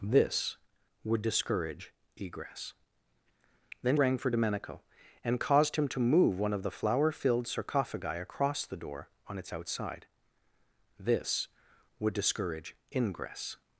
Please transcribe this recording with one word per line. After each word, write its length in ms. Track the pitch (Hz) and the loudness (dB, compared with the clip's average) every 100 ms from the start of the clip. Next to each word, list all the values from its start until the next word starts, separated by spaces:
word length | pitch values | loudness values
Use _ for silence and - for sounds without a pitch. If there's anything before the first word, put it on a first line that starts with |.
This 560 | 101 131 87 - - - _ _ _ _ | 6 6 6 0 -4 -8 _ _ _ _
would 180 | 110 113 | -2 0
discourage 720 | 107 - - 101 80 78 - _ _ - | 2 -2 0 -2 -2 -6 -14 _ _ -10
egress. 560 | 95 82 78 - - - _ _ _ _ _ _ _ _ _ - | -8 -8 -10 -10 -12 -14 _ _ _ _ _ _ _ _ _ -2
Then 140 | 123 | 2
rang 220 | 143 131 131 | 4 4 2
for 140 | 131 | 0
Domenico, 540 | 117 110 104 - 73 _ _ - - | 2 2 0 -6 -14 _ _ -20 -6
and 160 | 120 120 | -2 -2
caused 360 | - 143 151 - | 4 4 4 0
him 120 | 143 | 0
to 100 | 131 | 2
move 400 | 120 156 147 92 | 4 6 6 4
one 140 | 104 | 0
of 100 | 101 | 0
the 80 | 98 | -4
flower 400 | - 107 123 156 | -2 0 2 2
filled 360 | 151 135 120 120 | 2 0 0 0
sarcophagi 720 | - - 143 131 98 85 85 | -6 0 0 0 -4 -4 -4
across 460 | 90 - 139 143 | -8 0 0 0
the 120 | - 87 | -6 -8
door 320 | 80 71 - _ - | -6 -8 -10 _ -10
on 120 | 98 | -8
its 140 | - | -6
outside. 520 | 85 85 - 98 69 - _ _ _ _ _ _ _ _ - | -8 -6 -6 -6 -8 -16 _ _ _ _ _ _ _ _ -6
This 480 | 95 110 - - - _ _ _ _ _ | 0 2 0 -4 -6 _ _ _ _ _
would 140 | 107 | 0
discourage 640 | 98 - - 92 80 82 - _ | 0 -2 -2 -2 -4 -8 -18 _
ingress. 640 | 131 113 85 60 - - - _ | -2 0 -2 -8 -8 -12 -12 _